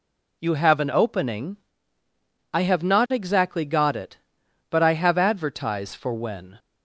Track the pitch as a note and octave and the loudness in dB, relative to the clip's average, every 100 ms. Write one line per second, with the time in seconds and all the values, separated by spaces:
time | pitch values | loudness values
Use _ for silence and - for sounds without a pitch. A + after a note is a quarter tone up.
0 | _ _ _ _ E3 D3+ D#3+ D3+ C#3+ C3+ | _ _ _ _ -4 2 4 4 2 2
1 | A3+ G3+ C3 G#2+ D3 G#3 _ _ _ _ | 2 0 -2 -4 -8 -10 _ _ _ _
2 | _ _ _ _ _ E3 F#3 F3 F3 G3 | _ _ _ _ _ -2 0 0 2 2
3 | A#3+ B3+ F3+ G3 F#3 E3+ D3 D#3 D3+ A#2 | 2 -2 0 0 0 -2 -2 0 0 -2
4 | F#2 - _ _ _ _ _ E3 D#3+ D#3+ | -10 -18 _ _ _ _ _ 2 2 4
5 | F3 E3+ F#3+ G#3 D3+ - B2 G#2 G2+ - | 2 2 0 0 -6 -4 -4 -4 -6 -8
6 | C3 A#2 A2+ F#2+ F#2 G2 _ _ | -6 -6 -6 -8 -12 -20 _ _